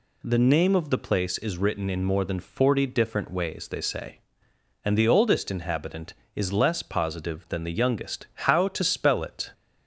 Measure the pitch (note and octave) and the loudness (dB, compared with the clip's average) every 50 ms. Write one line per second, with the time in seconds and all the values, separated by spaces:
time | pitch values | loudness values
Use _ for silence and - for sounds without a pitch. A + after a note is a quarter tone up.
0 | _ _ _ _ - A#2+ A#2 A#2+ B2 B2+ C#3+ D#3+ F3+ F#3+ G3 F#3 D#3 D3 C3 - | _ _ _ _ -2 0 2 4 6 6 6 4 4 4 2 0 2 0 -2 -2
1 | - - G#2+ F#2 F#2 F2+ - - - G#2+ F#2 F2 G2 G#2 - - G2 G2 F#2 F#2 | 0 0 0 0 2 -2 -4 -4 -4 -4 -2 0 0 0 0 0 -2 -2 -2 0
2 | F#2+ F#2+ F#2+ G2 G2 F#2 F#2+ F#2 - - _ - C3 C#3 C#3+ C#3 C#3 B2+ A2+ A#2+ | 0 0 2 0 0 0 -2 -4 -6 -10 _ 2 2 4 4 2 0 0 2 0
3 | A2+ - - G#2+ F#2 - F2+ F#2 F2 E2 D#2 E2+ - - D#2 E2 - - - E2 | 0 2 0 -4 -4 -2 -4 -4 -4 -4 -6 -10 -8 -8 -6 -6 -6 -6 -6 -6
4 | - - - _ _ _ _ _ _ _ _ _ _ _ _ _ _ G#2 G#2 G#2 | -8 -8 -14 _ _ _ _ _ _ _ _ _ _ _ _ _ _ 0 2 4
5 | A2+ A2 B2+ F#3+ A#3+ A3+ F3 - - - G2 F2+ E2 F#2 E2 D#2 D2 D#2+ - E2 | 4 6 6 4 4 4 2 0 0 -6 -6 -4 -4 -4 -4 -4 -4 -8 -8 -8
6 | E2 - - _ _ _ _ G#2+ G#2 F2+ G2 G2+ B2 D#3 E3+ - - _ - F#2+ | -10 -12 -14 _ _ _ _ -4 -4 0 0 2 2 0 0 -4 -10 _ -2 -2
7 | E2 D#2+ D#2 E2+ D#2+ F2 D#2+ D#2 - _ - E2 E2 E2+ E2+ F#2+ A#2+ B2+ A#2+ G2 | -2 0 -4 -4 -6 -6 -6 -6 -6 _ -6 -4 -4 -4 -2 0 0 0 0 -4
8 | - - - - - _ _ - - - C#3+ E3+ F#3 G3 - - F3+ - - - | -6 -10 -10 -12 -12 _ _ -4 0 2 2 2 2 0 -2 -2 -2 -2 -2 2
9 | - D3 B2 F#2 D#2+ - _ - - - - _ _ _ _ _ _ | 2 2 2 2 -2 -6 _ -12 -12 -12 -12 _ _ _ _ _ _